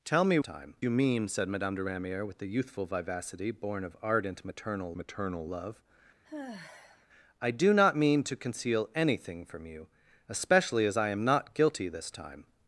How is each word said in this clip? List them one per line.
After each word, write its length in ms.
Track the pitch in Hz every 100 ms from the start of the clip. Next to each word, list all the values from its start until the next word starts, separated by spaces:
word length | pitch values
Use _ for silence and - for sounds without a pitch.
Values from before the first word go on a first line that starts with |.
"Tell 200 | - 156
me 160 | 190 165
time 340 | - 76 71 -
you 80 | 127
mean!" 380 | 120 135 120 101
said 200 | - 95
Madame 280 | 98 98 95
de 60 |
Ramière, 440 | 95 92 92 95 104
with 120 | 92
the 100 | 101
youthful 380 | 113 127 - 90
vivacity 680 | 92 87 87 - 87 101
born 320 | 107 104 101
of 140 | 92 -
ardent 440 | 110 110 98 87
maternal 500 | 95 - 110 101 90
maternal 540 | 85 85 - 98 87 80
love. 360 | 87 92 - _ _ - _ _ 302 262 202 160 - - _ _ - _ _
"I 100 | 120
do 220 | 120 185
not 240 | 208 196 147
mean 260 | 147 147
to 100 | -
conceal 540 | 127 127 - 123 113 107
anything 520 | 160 160 110 - 85
from 200 | 82 82
you, 220 | 80 78 80 _ _ _ -
especially 560 | 104 - 185 - 117
as 120 | 104 104
I 120 | 107
am 140 | 101
not 300 | 117 143 -
guilty 360 | - 151 - 92
this 220 | 82 -
time. 340 | - 76 71 - _